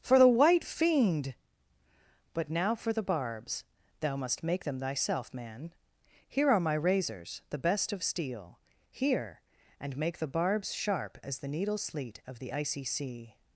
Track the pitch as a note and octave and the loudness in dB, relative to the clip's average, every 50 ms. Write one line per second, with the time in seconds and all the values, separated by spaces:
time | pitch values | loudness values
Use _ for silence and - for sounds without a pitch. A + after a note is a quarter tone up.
0 | - - C4 C4 C4 B3+ A#3+ A3+ C#4+ E4 F4+ E4+ - - - - D#4+ E4+ E4 D4 | 4 6 8 8 10 8 8 8 8 8 6 4 2 -4 -2 0 2 4 4 4
1 | A#3+ G3 E3 D3+ C3 C3+ - _ _ _ _ _ _ _ _ _ _ _ _ _ | 4 4 2 0 -2 -4 -8 _ _ _ _ _ _ _ _ _ _ _ _ _
2 | _ _ _ _ _ _ _ E3+ D#3+ C#3+ D#3+ E3 F3+ G#3 A#3 - - A3+ G#3+ A3+ | _ _ _ _ _ _ _ -4 -4 -2 -2 0 0 0 -2 0 -2 -2 0 0
3 | F#3+ - F3 D3+ C3 A#2 A2+ A2 A2+ - - - - _ _ _ _ _ _ _ | 0 0 0 0 0 -2 -4 -6 -8 -8 -10 -10 -10 _ _ _ _ _ _ _
4 | - C#3+ C#3 C#3 C3+ B2 - - - E3 F3 F#3+ - D3+ C3+ C3 C3 C3 C#3 - | -2 -2 -2 -2 -2 -4 -4 -4 0 -2 -2 0 -2 -4 -4 -4 -4 -4 -2 -2
5 | - - F#3 C3+ A#2 - - B2+ A#2+ A2+ A2 A#2 D3+ E3+ _ _ _ _ _ _ | -2 0 -2 -2 -2 -6 -10 -10 -10 -10 -10 -12 -12 -14 _ _ _ _ _ _
6 | _ _ _ - _ _ - - D4 D4 A#3 F#3+ E3+ D#3+ D3+ D#3 D3 F3+ F#3+ G3 | _ _ _ -20 _ _ -2 2 4 4 4 4 4 2 2 2 2 2 2 2
7 | F3 - A2 F2+ E2+ - - - _ _ - C#3 B2+ E3+ G3+ G3+ - - G#3 F#3 | 0 -2 -6 -10 -12 -12 -14 -16 _ _ -8 0 0 0 0 0 -2 -4 -4 -4
8 | - - - - D#3 C3 B2 G#2+ F2+ E2+ A#2+ _ _ _ _ _ _ _ _ - | -4 -4 -2 -4 -4 -4 -6 -8 -10 -14 -20 _ _ _ _ _ _ _ _ -2
9 | C4 D4 B3+ D3+ A#2 G2 E2 - _ _ _ _ _ _ _ _ C3+ C#3 C3 C3 | 0 0 2 0 -2 -6 -10 -16 _ _ _ _ _ _ _ _ -8 -8 -4 -2
10 | D3+ E3+ E3 - D#3+ C#3 C3 E3 E3+ F#3 G#3 G#3+ G3+ - - - - G#3 G3 C#3+ | -2 -4 -2 -4 -6 -2 0 0 2 2 0 0 -2 -6 -6 -4 -2 -2 0 -2
11 | A2 G2 _ - - C3+ C3 - - C#3 C#3+ D#3+ G3 G#3 G#3 G#3 - - - D3+ | -2 -6 _ -12 -8 -8 -8 -6 -6 -6 -4 -2 -2 -2 -2 -4 -6 -6 -6 -6
12 | C3+ A#2 - - _ - C3 A2+ C3 G#2 B2+ D3 D3 - - C#3+ C3+ - - - | -6 -8 -10 -14 _ -14 -12 -10 -8 -6 -4 -4 -4 -4 -6 -6 -6 -6 -4 -4
13 | D3 C3 B2 A#2+ A#2 A2+ - _ _ _ _ | -4 -6 -8 -10 -14 -16 -20 _ _ _ _